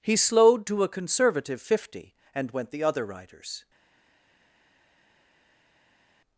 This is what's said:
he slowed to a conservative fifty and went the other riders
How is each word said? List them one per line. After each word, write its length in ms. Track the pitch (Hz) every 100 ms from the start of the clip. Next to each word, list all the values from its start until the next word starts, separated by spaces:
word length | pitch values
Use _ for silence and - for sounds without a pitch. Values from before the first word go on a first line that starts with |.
he 120 | -
slowed 500 | 214 - 226 226 240
to 180 | 208 208
a 60 | 196
conservative 720 | - 175 - 254 151 135 127
fifty 540 | - 110 - 95 - _ _
and 200 | 139 131
went 180 | 131 117
the 140 | 147
other 200 | 156 151
riders 600 | 104 92 92 76 - - _ _ _ _ _ _ _ _ _ _ _ _ _ _ _ _ _ _ _ _ _ _ _ _ _ _ _